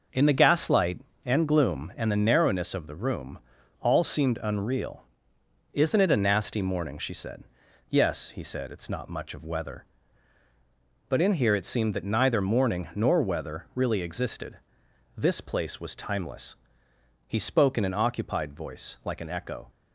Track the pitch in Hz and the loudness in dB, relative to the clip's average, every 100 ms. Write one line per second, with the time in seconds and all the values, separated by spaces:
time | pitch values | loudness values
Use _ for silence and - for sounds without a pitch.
0 | _ 123 147 139 143 165 - 127 90 90 | _ 2 4 6 6 6 4 4 4 -2
1 | - _ - 139 151 151 113 69 87 - | -12 _ -2 0 4 4 4 2 -6 -2
2 | 110 104 104 147 156 92 85 90 76 78 | 0 2 4 4 2 0 -2 -4 -6 -6
3 | 123 95 65 95 _ _ _ _ 120 139 | -4 -4 -6 -12 _ _ _ _ 2 2
4 | 170 - 135 117 107 104 104 127 67 - | 2 2 2 0 -2 -2 -2 -2 -4 -8
5 | _ _ _ _ _ _ _ - 160 208 | _ _ _ _ _ _ _ 0 2 4
6 | 190 120 98 101 - 110 95 92 78 73 | 4 4 4 2 0 -2 0 -2 -4 -6
7 | - 90 67 - - _ _ _ _ 143 | -6 -6 -6 -12 -16 _ _ _ _ 2
8 | 101 - - - 80 71 67 73 - 87 | 2 0 -6 -6 -6 -6 -8 -10 -8 -8
9 | - 82 76 - 80 82 78 - - _ | -6 -8 -8 -10 -6 -6 -6 -10 -16 _
10 | _ _ _ _ _ _ _ _ _ _ | _ _ _ _ _ _ _ _ _ _
11 | _ 131 190 170 117 101 - 123 110 101 | _ 0 2 4 4 2 0 0 0 -2
12 | 98 113 131 113 95 117 131 90 82 101 | -2 2 2 2 2 2 2 0 -4 0
13 | 117 170 101 85 73 78 - - 127 104 | 2 2 0 -2 -4 -10 -8 -4 0 0
14 | 87 - 123 - 67 - _ _ _ _ | -2 -4 -4 -4 -8 -12 _ _ _ _
15 | _ - 143 - - 101 80 - 82 - | _ -2 0 0 -2 -4 -4 -6 -8 -8
16 | - 101 82 57 - - _ _ _ _ | -4 -4 -4 -8 -10 -10 _ _ _ _
17 | _ _ _ 113 - - 139 123 98 95 | _ _ _ -2 0 4 4 4 -2 0
18 | 117 - 104 90 76 73 76 64 - - | -2 -2 -4 -4 -4 -8 -10 -6 -8 -6
19 | 90 85 80 87 - 64 60 _ _ | -8 -6 -6 -6 -6 -12 -12 _ _